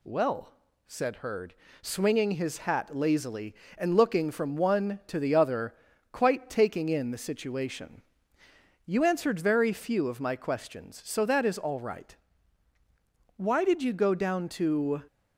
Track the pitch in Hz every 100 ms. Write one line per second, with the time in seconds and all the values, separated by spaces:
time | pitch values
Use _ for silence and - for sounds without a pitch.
0 | - 131 262 - - _ _ _ _ -
1 | 131 110 123 101 90 _ - - - -
2 | 202 220 208 170 165 - - 147 - 143
3 | 156 151 127 107 107 - - - 175 180
4 | 226 180 156 - 147 147 185 202 202 202
5 | - 165 139 156 143 120 113 _ _ _
6 | _ - 247 269 - - 214 180 160 156
7 | 123 123 - 139 135 131 131 - 82 -
8 | _ _ _ _ - - _ _ - 208
9 | 330 349 294 185 185 226 226 196 - 226
10 | 135 123 131 127 - 127 - 92 95 -
11 | - - 214 277 233 190 151 135 117 87
12 | - - _ _ _ _ _ _ _ _
13 | _ _ _ - 196 262 381 339 254 190
14 | 202 185 190 185 175 - 165 151 143 143
15 | 143 _ _